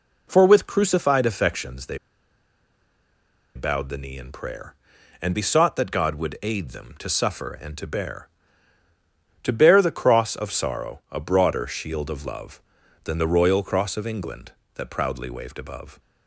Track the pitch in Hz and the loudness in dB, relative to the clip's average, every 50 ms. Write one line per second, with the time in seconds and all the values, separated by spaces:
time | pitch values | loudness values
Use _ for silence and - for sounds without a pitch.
0 | _ _ _ _ _ - - 185 190 185 208 196 - - - 202 208 - - 175 | _ _ _ _ _ 4 6 8 10 10 8 6 6 0 0 0 2 2 2 2
1 | - 143 139 131 120 117 104 - 98 87 - - - 62 64 65 67 - 73 67 | 2 4 2 4 2 0 0 2 0 0 0 -2 -10 -10 -12 -14 -10 -10 -10 -10
2 | _ _ _ _ _ _ _ _ _ _ _ _ _ _ _ _ _ _ _ _ | _ _ _ _ _ _ _ _ _ _ _ _ _ _ _ _ _ _ _ _
3 | _ _ _ _ _ _ _ _ _ _ _ - 69 76 71 69 69 67 69 69 | _ _ _ _ _ _ _ _ _ _ _ -6 -4 -2 -2 -2 -4 -4 -8 -8
4 | 67 67 65 65 62 65 - - - 64 57 55 - - _ _ _ _ _ _ | -8 -10 -12 -12 -12 -14 -12 -10 -10 -10 -10 -10 -14 -18 _ _ _ _ _ _
5 | _ _ - - - 90 90 107 104 - - 156 165 - - - 123 95 - 95 | _ _ -14 -6 -4 -2 -2 -2 -2 2 4 4 4 4 2 -2 -4 -2 0 0
6 | 82 78 76 76 80 76 - - - 110 110 101 82 64 62 52 50 60 73 - | 0 0 -2 -2 -6 -6 -6 -6 -6 -4 -4 -4 -6 -8 -12 -16 -16 -18 -18 -12
7 | - - - - 120 107 95 - 65 67 71 - - 76 76 - - 76 - 104 | -6 -4 -2 0 -2 -2 -2 -6 -10 -10 -10 -10 -12 -12 -10 -10 -8 -6 -6 -6
8 | 95 69 50 - - _ _ _ _ _ _ _ _ _ _ _ _ _ _ _ | -6 -6 -10 -12 -16 _ _ _ _ _ _ _ _ _ _ _ _ _ _ _
9 | _ _ _ _ _ _ _ _ - - 117 110 151 165 190 202 185 170 - - | _ _ _ _ _ _ _ _ -4 -4 4 6 8 8 8 8 6 2 -2 2
10 | - 131 113 113 113 - - - 104 101 - - - 67 60 57 57 57 58 - | 4 6 6 6 4 0 -4 -6 -6 -4 -4 -4 -2 -2 -4 -4 -6 -8 -10 -14
11 | _ _ - 78 78 78 92 92 92 82 69 64 60 - - - - 78 78 76 | _ _ -10 -8 -2 2 4 4 4 4 2 -2 -6 -6 -8 -10 -8 -6 -6 -6
12 | 76 78 76 71 73 67 53 53 - - - - _ _ _ _ _ _ _ _ | -4 -6 -8 -8 -8 -10 -10 -10 -14 -16 -20 -20 _ _ _ _ _ _ _ _
13 | _ - 80 82 80 80 85 87 87 90 95 101 98 - 95 92 101 101 - 110 | _ -6 -2 0 0 2 4 4 4 4 4 2 0 0 -2 -2 -2 -2 -6 -6
14 | 104 117 110 107 87 - 57 57 55 - _ _ _ _ _ - 67 - - - | -6 -6 -6 -6 -6 -8 -10 -12 -16 -20 _ _ _ _ _ -12 -12 -8 -4 -4
15 | 71 67 67 64 62 64 60 60 64 62 - 65 65 69 67 60 - 71 - - | -4 -4 -4 -6 -8 -10 -10 -10 -12 -12 -12 -12 -12 -12 -12 -14 -14 -16 -20 -20
16 | _ _ _ _ _ | _ _ _ _ _